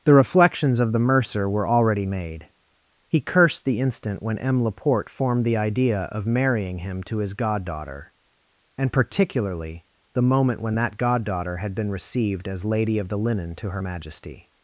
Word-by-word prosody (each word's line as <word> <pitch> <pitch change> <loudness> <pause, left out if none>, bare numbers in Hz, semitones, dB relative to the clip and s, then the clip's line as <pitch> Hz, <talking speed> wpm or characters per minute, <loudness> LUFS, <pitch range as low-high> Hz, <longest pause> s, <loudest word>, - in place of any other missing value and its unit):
The 150 -3 +8
reflections 140 -3 +6
of 115 -2 +2
the 115 0 +2
mercer 120 -6 +2
were 100 +1 -1
already 110 -4 +3
made; 85 -4 -7 0.6
he 160 - +2
cursed 175 +4 +4
the 130 -3 0
instant 115 -6 -3
when 110 -1 -3
M. 130 -1 +1
Laporte 115 +2 -1
formed 120 -2 0
the 115 0 +1
idea 105 -2 0
of 105 +1 -7
marrying 115 -6 0
him 95 +1 -7
to 110 +3 -5
his 100 -1 -4
goddaughter, 85 - -5 0.7
and 135 -2 0
particularly 100 - -1 0.3
the 125 - 0
moment 130 -2 +3
when 110 0 -2
that 115 -2 -1
goddaughter 100 -8 -1
had 95 +1 -6
been 105 -2 -3
received 100 0 -3
as 95 -1 -6
Lady 110 0 0
of 95 -3 -5
the 105 - -4
Linen 100 -6 -2
to 100 +3 -7
her 95 0 -5
Majesty. 85 -5 -9
110 Hz, 170 wpm, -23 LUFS, 95-125 Hz, 0.7 s, The